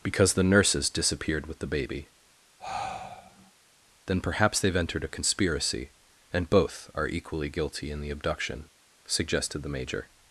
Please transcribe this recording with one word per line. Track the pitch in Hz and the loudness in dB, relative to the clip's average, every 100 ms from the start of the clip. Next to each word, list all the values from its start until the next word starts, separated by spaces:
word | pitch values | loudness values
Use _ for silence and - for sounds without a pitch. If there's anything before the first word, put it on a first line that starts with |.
"Because | 101 - 95 | 0 4 6
the | - | 6
nurses | 92 98 95 73 69 | 6 8 6 2 0
disappeared | - 87 78 - 78 73 | 0 0 0 -2 -2 -4
with | 78 | -8
the | 73 | -4
baby." | 76 62 69 - _ _ _ _ _ - - - - - - - - - _ _ _ _ _ - | -2 -2 -6 -10 _ _ _ _ _ -10 -8 -8 -8 -12 -16 -20 -20 -20 _ _ _ _ _ -2
"Then | 92 | 0
perhaps | 92 - 107 - | 0 2 2 4
they've | 98 | 2
entered | 90 82 80 | 2 0 -2
a | - | -6
conspiracy, | - - - 92 73 - - 65 _ _ _ _ | -4 -2 0 0 0 -2 -4 -8 _ _ _ _
and | 90 90 | -4 4
both | 101 73 - - - | 4 4 -4 -10 -4
are | 71 | -2
equally | 82 - 80 73 | -4 -6 -6 -4
guilty | 80 73 - 78 | -4 -4 -4 -8
in | 76 | -6
the | 73 | -6
abduction," | 71 82 76 - 67 - _ _ _ - | -4 -4 -4 -6 -6 -12 _ _ _ -4
suggested | - 80 78 - 76 | -2 0 0 0 -6
the | 73 69 | -6 -6
major. | - - - _ _ | -4 -6 -8 _ _